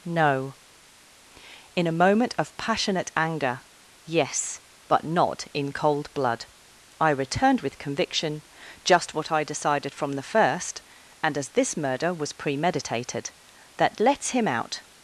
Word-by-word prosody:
"No. 145 -6 +1 1.2
In 180 - +2
a 165 - +1
moment 195 +8 +4
of 160 -2 -3
passionate 215 -4 0
anger, 150 -5 0 0.4
yes, - - 0 0.3
but - - +4
not - - +1
in 140 -1 -3
cold 150 -1 0
blood," 125 -5 -1 0.5
I 160 - +6
returned 190 - +3
with 135 - -6
conviction. 150 0 -2 0.4
"Just 175 -2 +5
what 155 0 -4
I 155 -1 +2
decided 145 -2 -1
from 150 -2 -4
the 140 0 -5
first, 220 +10 +1 0.4
and 155 -2 +1
as 140 -2 -4
this 255 -2 +1
murder 155 +3 -1
was 150 -4 -5
premeditated, 145 -6 -3 0.4
that - - +2
let's 275 +6 +3
him 245 -3 +1
out. - - -2
155 Hz, 135 wpm, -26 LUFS, 140-175 Hz, 1.2 s, I